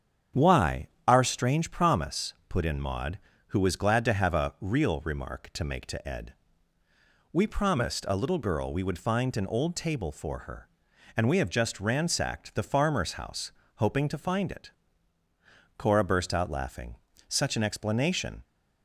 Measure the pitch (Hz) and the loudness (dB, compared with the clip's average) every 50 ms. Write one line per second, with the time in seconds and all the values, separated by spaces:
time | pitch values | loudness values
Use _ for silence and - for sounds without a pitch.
0 | _ _ _ _ _ _ - 127 143 185 185 156 92 71 65 65 - _ _ _ | _ _ _ _ _ _ 2 4 6 8 8 8 6 4 0 -2 -8 _ _ _
1 | _ - 123 127 123 - - - 123 123 139 160 165 - - - 180 170 147 87 | _ 6 6 6 6 4 0 0 0 0 2 0 -2 -4 0 2 4 4 4 2
2 | 71 69 - - - - - _ _ _ - 92 78 80 73 69 69 67 64 62 | 0 -4 -6 -6 -8 -8 -10 _ _ _ -2 0 0 0 -2 -2 -4 -4 -4 -4
3 | 64 73 95 - - _ _ _ _ _ - 107 95 95 85 - 98 104 107 120 | -4 -6 -6 -8 -14 _ _ _ _ _ 0 2 2 2 2 2 2 4 4 4
4 | 117 127 107 98 98 90 85 80 71 73 - _ - 92 110 147 156 113 80 69 | 4 2 2 2 2 2 2 2 0 0 -4 _ -4 -2 0 2 2 2 0 -2
5 | 69 78 76 69 64 - 62 - - - _ - 80 71 67 64 - - - - | -4 -6 -6 -6 -6 -8 -10 -12 -14 -14 _ -6 -6 -4 -6 -8 -8 -10 -12 -10
6 | - 71 64 60 57 - - _ _ _ _ _ _ _ _ _ _ _ _ _ | -8 -8 -10 -10 -10 -14 -18 _ _ _ _ _ _ _ _ _ _ _ _ _
7 | _ _ _ _ _ _ - 160 214 208 - - 208 196 185 - 120 71 - - | _ _ _ _ _ _ 0 0 0 0 0 0 2 2 2 2 0 -2 -4 -6
8 | - - 98 95 120 143 185 165 104 101 82 71 67 67 73 92 95 95 90 87 | -2 -2 0 0 0 0 -2 -2 0 -2 -2 0 -2 -2 -2 -2 -2 -2 -4 -2
9 | - 117 110 120 127 131 - 117 95 - - 117 147 170 170 - - 165 156 135 | -2 0 0 0 0 0 -2 -2 -4 -2 -2 -2 -2 -2 -4 -4 -4 -4 -4 -2
10 | 95 76 - - - 80 65 62 - - 60 55 - _ _ _ _ _ _ _ | -4 -6 -6 -6 -6 -6 -6 -6 -8 -12 -12 -14 -16 _ _ _ _ _ _ _
11 | - - - - 113 120 165 196 151 90 - 123 117 113 - - 95 107 120 143 | -20 -6 0 2 2 4 4 2 0 0 0 0 0 0 -4 -4 -2 0 0 0
12 | 170 170 - - 69 62 62 - - - _ - 101 - - 139 147 160 147 113 | 0 0 0 -2 -2 -4 -4 -8 -12 -6 _ -6 -4 0 2 2 2 2 2 0
13 | 80 - - - - - - - - - _ _ _ _ _ - 113 104 - 139 | -2 -2 -6 -8 -10 -10 -10 -10 -10 -10 _ _ _ _ _ 0 0 2 2 0
14 | 147 143 - 147 - 180 180 196 190 - - - - - _ _ _ _ _ _ | -2 -2 -4 -4 -4 -2 -2 -2 -2 -4 -6 -10 -14 -20 _ _ _ _ _ _
15 | _ _ _ _ _ _ _ _ _ _ - - _ _ _ - - 110 104 104 | _ _ _ _ _ _ _ _ _ _ -20 -20 _ _ _ -2 2 4 4 4
16 | 104 87 95 90 85 - - 87 90 85 76 69 65 65 - - 60 58 60 - | 4 4 2 0 0 0 -2 -2 -2 -2 -4 -6 -6 -6 -10 -12 -14 -14 -14 -18
17 | _ _ _ - _ _ - - 147 131 - 117 107 104 - - - 107 107 117 | _ _ _ -20 _ _ -2 -2 -2 -2 0 -2 -2 -2 -4 -4 -4 -2 0 2
18 | 139 175 185 - - - 52 53 - _ _ _ _ _ _ _ | 0 0 0 -2 -6 -8 -10 -14 -18 _ _ _ _ _ _ _